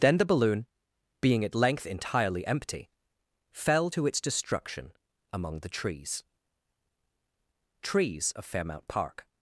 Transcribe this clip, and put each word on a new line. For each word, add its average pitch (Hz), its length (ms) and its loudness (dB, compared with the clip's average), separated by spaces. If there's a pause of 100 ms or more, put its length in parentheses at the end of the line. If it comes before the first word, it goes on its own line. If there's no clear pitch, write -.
Then 143 160 8
the 196 80 4
balloon, 117 400 4 (560)
being 117 240 4
at - 80 -6
length 123 320 2
entirely 92 640 -2
empty, 120 420 -4 (600)
fell 165 400 2
to 165 180 0
its - 140 0
destruction - 720 -4 (400)
among 82 280 -4
the 92 140 -10
trees 76 480 -6 (1600)
trees 139 540 0
of 104 80 -12
Fairmount 82 420 -6
Park. - 420 -6 (140)